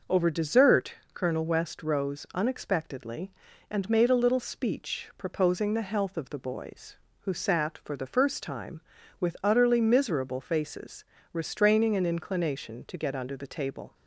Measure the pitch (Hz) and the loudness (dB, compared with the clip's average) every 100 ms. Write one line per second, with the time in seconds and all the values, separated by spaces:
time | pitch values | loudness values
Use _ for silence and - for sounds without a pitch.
0 | - 185 165 156 156 247 277 143 - - | 2 2 2 0 4 6 8 6 2 -18
1 | _ - 175 160 160 165 165 - 156 147 | _ -4 0 0 0 0 -2 -6 -2 0
2 | 143 143 - - 226 254 - 175 - 131 | 0 -6 -6 -2 -2 -2 -2 -2 -2 -10
3 | 113 120 190 _ - - _ 208 190 220 | -8 -8 -8 _ -20 -20 _ -4 2 2
4 | 240 247 240 254 - - 233 147 - - | 4 4 2 0 -2 -4 -4 -4 -6 -10
5 | - - 185 - 180 180 208 220 190 208 | -10 -10 -10 0 2 2 0 -2 -2 -2
6 | 196 - 135 139 131 117 71 - - - | -2 -4 -8 -8 -6 -6 -10 -14 -20 -20
7 | _ _ - 180 - 170 156 - - 139 | _ _ -6 -4 0 0 0 -6 -8 -6
8 | 135 - 277 - - 127 95 156 _ - | -2 2 2 0 -8 -8 -8 -12 _ -20
9 | - _ 175 - 202 226 247 240 220 247 | -20 _ -4 0 2 4 4 4 4 4
10 | 262 151 135 131 - 160 151 - - - | 2 -2 -2 -6 -2 -2 -2 -10 -14 -16
11 | _ _ _ 170 156 - 208 214 226 202 | _ _ _ -8 -6 2 4 4 2 2
12 | 175 170 - 185 165 135 - 113 135 156 | 0 -2 -2 -2 -2 -2 -8 -12 -12 -6
13 | 143 135 127 135 139 - 135 135 131 _ | -4 -4 -6 -8 -8 -4 -4 -6 -14 _